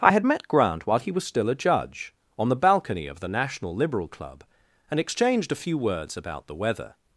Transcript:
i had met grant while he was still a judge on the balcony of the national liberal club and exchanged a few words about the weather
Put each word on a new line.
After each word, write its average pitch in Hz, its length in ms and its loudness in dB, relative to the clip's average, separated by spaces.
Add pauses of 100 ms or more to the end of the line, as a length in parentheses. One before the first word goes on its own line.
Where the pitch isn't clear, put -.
i 196 100 6
had 208 140 2
met 285 240 0
grant 95 380 2
while 107 140 2
he - 100 -6
was 92 160 -4
still 110 240 0
a 135 60 -2
judge 82 580 -2 (240)
on 113 120 0
the 127 60 4
balcony 139 520 2
of 69 120 -12
the 90 80 -6
national 104 460 -4
liberal 110 340 -2
club 71 360 -14 (480)
and 151 80 0
exchanged 233 520 0
a 135 40 0
few 165 200 -4
words 92 400 -2
about 78 300 -10
the 76 80 -14
weather 92 400 -4 (220)